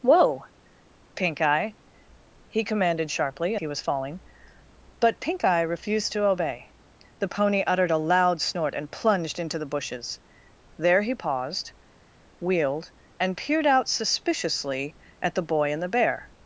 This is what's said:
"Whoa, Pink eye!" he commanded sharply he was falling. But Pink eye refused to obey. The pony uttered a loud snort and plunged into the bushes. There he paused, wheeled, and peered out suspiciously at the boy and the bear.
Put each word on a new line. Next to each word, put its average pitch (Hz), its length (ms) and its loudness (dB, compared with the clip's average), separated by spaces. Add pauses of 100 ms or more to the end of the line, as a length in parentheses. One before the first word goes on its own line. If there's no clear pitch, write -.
"Whoa, 240 440 6 (640)
Pink 170 280 -2
eye!" 160 340 2 (720)
he 214 160 -2
commanded 175 480 0
sharply 165 440 -2
he 175 120 -4
was 147 120 -6
falling. 139 400 -4 (800)
But 233 220 2
Pink 359 260 -4
eye 175 160 4
refused 175 520 -2
to 208 120 0
obey. 175 460 -2 (480)
The 190 100 -2
pony 202 380 0
uttered 185 240 2
a 160 100 2
loud 180 400 2
snort 160 320 -2
and 147 160 -6
plunged 185 500 0
into 165 200 -4
the 151 100 -6
bushes. 135 500 -8 (560)
There 175 280 4
he 233 100 -2
paused, 143 580 -4 (680)
wheeled, 165 520 0 (280)
and 185 180 0
peered 302 300 0
out 262 220 4
suspiciously - 1040 -2 (260)
at 175 140 -2
the 180 80 0
boy 151 280 0
and 156 120 -2
the 185 120 -4
bear. 160 360 0 (140)